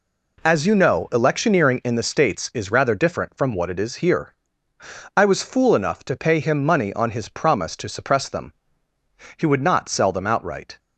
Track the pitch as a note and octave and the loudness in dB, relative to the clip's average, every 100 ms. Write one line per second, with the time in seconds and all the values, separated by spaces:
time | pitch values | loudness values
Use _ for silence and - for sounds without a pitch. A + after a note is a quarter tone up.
0 | _ _ _ _ D#3+ E3 E3+ G#3+ D#3+ F2+ | _ _ _ _ 0 2 2 4 4 2
1 | F2+ B2 B2+ - A#3 F#3 C#3+ B2+ B2 A#2 | 0 2 2 2 0 4 4 2 -2 -2
2 | - - C3 - - B2+ F#2+ A#2 B2+ G#2 | -2 2 2 0 -8 -8 0 0 2 0
3 | E3+ A2+ F2+ - C3+ F#2+ F2 F#2 A2 - | 0 -2 -8 -4 -4 -2 -4 -4 -6 -2
4 | F3 C3 - _ _ _ _ _ - - | 0 0 -4 _ _ _ _ _ -20 -20
5 | - - G3+ F#3+ - C4 B3+ C#3 F#2 E2 | -2 2 4 2 -2 0 2 2 0 -6
6 | - C3+ E3 D#3+ D3+ D3+ C#3 E3 G2+ - | -8 -4 0 0 0 -2 0 0 0 -2
7 | A#2 A2 - - D#3+ B2+ D#2+ - G#2+ - | -4 -4 -10 -2 0 0 -4 -8 -10 -10
8 | - C#3 - F2+ B1+ _ _ _ _ _ | -2 -2 -2 -10 -10 _ _ _ _ _
9 | _ _ - - D#3+ C#3 D3+ D#3+ - - | _ _ -20 -4 0 2 2 0 -2 0
10 | G2+ F#2 G2 A2+ F2 C#2+ - - _ | 0 0 -2 -4 -4 -12 -14 -20 _